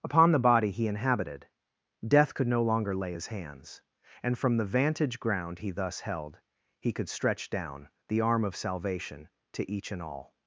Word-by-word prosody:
Upon 165 Hz, +2 st, +7 dB
the 150 Hz, -, +5 dB
body 120 Hz, -4 st, +5 dB
he 115 Hz, +3 st, -1 dB
inhabited, 105 Hz, -, -1 dB, 0.6 s
death 145 Hz, +4 st, +6 dB
could 135 Hz, -, 0 dB
no 120 Hz, -1 st, +3 dB
longer 110 Hz, -3 st, +1 dB
lay 95 Hz, -2 st, -4 dB
his 85 Hz, 0 st, -7 dB
hands, 80 Hz, -, -10 dB, 0.4 s
and 125 Hz, 0 st, 0 dB
from 120 Hz, -3 st, +2 dB
the 110 Hz, -, +1 dB
vantage 135 Hz, +3 st, +1 dB
ground 90 Hz, -7 st, -2 dB
he 100 Hz, -1 st, -4 dB
thus 95 Hz, -1 st, -4 dB
held, 75 Hz, -2 st, -7 dB, 0.4 s
he -, -, -1 dB
could -, -, -5 dB
stretch -, -, -1 dB
down 70 Hz, +1 st, -6 dB, 0.2 s
the 110 Hz, +1 st, +1 dB
arm 115 Hz, 0 st, +3 dB
of 100 Hz, -3 st, -3 dB
salvation 90 Hz, -5 st, -5 dB, 0.3 s
to -, -, -4 dB
each 100 Hz, -1 st, -5 dB
and 95 Hz, -4 st, -6 dB
all. 70 Hz, -4 st, -11 dB
105 Hz, 185 wpm, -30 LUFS, 90-120 Hz, 0.6 s, Upon